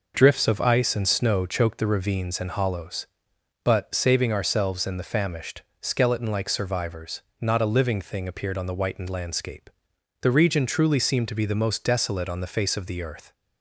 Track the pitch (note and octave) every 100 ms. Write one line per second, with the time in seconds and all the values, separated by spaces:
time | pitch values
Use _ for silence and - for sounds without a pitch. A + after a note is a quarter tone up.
0 | _ - C#3 - - G#2+ B2 A#2+ A#2+ G#2+
1 | G2 - A#2 G2+ F#2 - A2+ - G#2+ G#2
2 | F#2+ G2 F2+ F2 F2+ G2+ F#2+ F2 E2 -
3 | - _ _ _ _ _ - A2 - -
4 | B2+ B2+ A#2+ G#2 G2 A2 G2 F#2 G2 F#2
5 | - A2 G2 E2+ - - _ _ - -
6 | B2 A#2+ A2+ G2+ G2 - F#2+ F#2 E2+ E2+
7 | E2 - _ _ A2 A2+ G#2+ A2+ B2 G#2+
8 | - G2+ F#2 - G2 F#2+ F#2 F#2 F#2+ -
9 | F#2 F#2 F2 E2 - - - _ _ _
10 | _ _ B2+ C3 E3+ D3+ B2+ - D#3+ C#3+
11 | - B2+ A#2 G#2 G#2+ G#2 A2 G#2+ - B2
12 | - G2 F2 F2+ F#2 - G2 - F2+ F2+
13 | E2 D2 - _ _ _